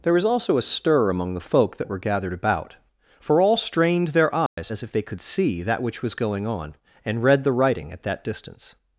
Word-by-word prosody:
There 170 - +3
was 175 +4 +3
also 235 +1 +2
a - - +1
stir 155 - +3
among 90 0 -3
the 90 0 -10
folk - - +3
that - - -6
were 100 - -5
gathered 100 -1 -2
about, 90 - -2 0.4
for 155 +4 +3
all 215 +4 +5
strained 175 -5 +2
their 160 0 +3
eyes 160 -7 -2
as 110 0 -7
if 115 - -11
they 110 - -1
could 105 -4 -11
see 100 - -1
that 115 +4 -1
which 115 0 -5
was 120 - -3
going 105 -3 -3
on, 80 -10 -6 0.3
and 115 +2 -3
read 135 +1 +5
the 140 - +3
writing 120 - +1
at 90 - -16
that - - -5
distance. - - -9
115 Hz, 225 wpm, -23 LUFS, 100-165 Hz, 0.4 s, all